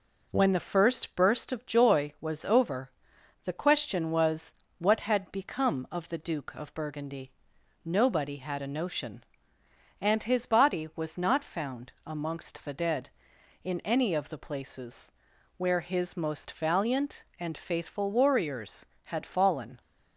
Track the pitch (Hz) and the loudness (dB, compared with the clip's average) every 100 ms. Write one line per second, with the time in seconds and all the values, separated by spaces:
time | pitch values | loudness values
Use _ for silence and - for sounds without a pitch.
0 | _ _ _ 196 196 185 - 196 214 247 | _ _ _ 4 4 4 2 4 4 4
1 | - - 185 240 - 247 - 233 240 160 | -6 2 4 4 -2 -6 2 4 6 6
2 | 147 _ 156 156 - 233 233 131 131 _ | 2 _ -6 -6 4 4 4 -4 -8 _
3 | _ _ _ _ - - 285 294 - 180 | _ _ _ _ -8 0 4 4 2 -2
4 | 165 160 160 160 - _ _ _ 175 214 | 0 2 2 2 -6 _ _ _ 2 2
5 | - 208 180 196 - - 269 139 131 170 | 2 -2 0 -10 -8 -2 0 0 -4 -8
6 | 160 165 - 156 - - 151 - 151 143 | -6 -8 -4 -4 -4 -10 -10 -6 -6 -6
7 | 143 135 131 _ _ _ _ _ 165 180 | -8 -10 -12 _ _ _ _ _ -2 2
8 | 247 180 143 139 139 143 139 143 175 - | 2 2 -2 -6 -6 -6 -4 -4 -4 -6
9 | 120 - _ _ _ _ _ _ _ _ | -8 -12 _ _ _ _ _ _ _ _
10 | 202 214 220 247 - 226 285 175 156 - | 0 0 2 -2 4 4 4 2 -6 -6
11 | 160 - 180 269 - - 143 123 120 _ | -6 -2 0 0 -2 -6 -6 -8 -14 _
12 | - 156 151 165 - - - 139 170 147 | -8 -4 -4 -6 -10 -10 -10 -4 -2 -2
13 | 143 _ _ _ _ _ 180 180 - 247 | -6 _ _ _ _ _ -4 -4 0 0
14 | 233 160 139 147 - 143 131 - 123 - | 2 0 -4 -12 -6 -6 -6 -10 -10 -10
15 | - _ _ _ _ _ 180 180 - 180 | -14 _ _ _ _ _ 0 0 0 -2
16 | 180 - 156 147 - - 156 175 226 262 | -2 -4 -4 -4 -10 -4 0 2 2 0
17 | 285 - _ _ 170 160 - 170 170 - | -2 -8 _ _ -8 -8 -4 -4 -4 -4
18 | 202 214 277 262 156 127 104 - - _ | -2 2 4 2 0 -6 -8 -14 -16 _
19 | - 165 - 185 196 147 113 117 _ _ | -8 -8 -4 2 4 2 -6 -14 _ _
20 | _ | _